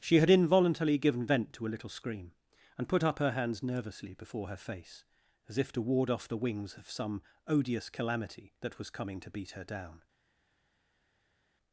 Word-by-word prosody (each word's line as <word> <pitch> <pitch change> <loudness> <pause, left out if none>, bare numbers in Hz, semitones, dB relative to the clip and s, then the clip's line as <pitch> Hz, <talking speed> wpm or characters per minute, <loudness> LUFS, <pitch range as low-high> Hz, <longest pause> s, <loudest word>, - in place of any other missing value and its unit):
She 170 - +5
had 160 +3 +9
involuntarily 175 -4 +7
given 125 -4 +2
vent 130 -7 +2
to 115 - -6
a - - -2
little 115 0 -8
scream, 100 -8 -8 0.4
and 125 - -5
put 180 -3 +3
up 160 -1 +2
her 140 -2 +3
hands 120 -4 -2
nervously 110 -7 -5
before 105 -2 -8
her 100 - -8
face, 95 -4 -12 0.4
as - - -5
if 135 0 +1
to 120 - -1
ward 130 +2 +2
off 120 - -1
the 115 -2 -5
wings 105 -7 -3
of - - -19
some 105 -2 -5 0.3
odious 125 -7 +1
calamity 115 -3 -4
that - - -7
was - - -8
coming 95 -2 -7
to - - -15
beat 100 -2 -9
her 95 - -11
down. 90 -5 -10
120 Hz, 185 wpm, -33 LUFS, 105-135 Hz, 0.4 s, had